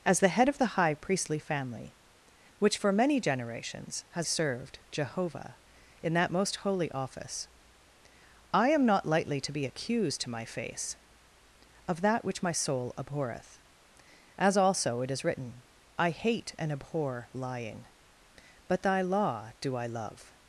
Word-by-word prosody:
As 185 -1 +6
the 195 - +7
head 245 +9 +6
of 290 - -1
the 255 -8 +1
high 165 -5 +5
priestly 155 -1 0
family, 140 -7 -5 0.6
which 210 0 +4
for 205 - +3
many 255 +8 +5
generations 125 - -3
has 170 -3 -3
served 135 -5 -1
Jehovah 170 +3 -4 0.5
in 165 - 0
that 170 0 +4
most 195 +3 +1
holy 190 -7 -1
office, 135 -1 -6 1.1
I 235 +5 +6
am 305 -4 +6
not 200 -4 +4
lightly 155 -3 +1
to 145 - -4
be 145 -2 -2
accused 195 - -1
to - - -2
my 115 -1 -6
face - - -5 0.9
of 180 -1 -2
that 215 +3 +3
which 190 +1 -3
my 175 - +2
soul 130 -6 0
abhorreth, 140 -3 -6 0.8
as 195 +2 +5
also 185 -11 +4
it 130 - -3
is 135 +2 -3
written: 125 -7 -4 0.3
'I 170 +1 +4
hate 225 +4 -1
and 160 -2 -2
abhor 135 -5 -4
lying, 125 -3 -8 0.8
but 185 0 0
thy 190 -1 +4
law 180 - 0
do 135 -3 -3
I 120 -1 -3
love. 115 -3 -10
160 Hz, 150 wpm, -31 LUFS, 130-195 Hz, 1.1 s, the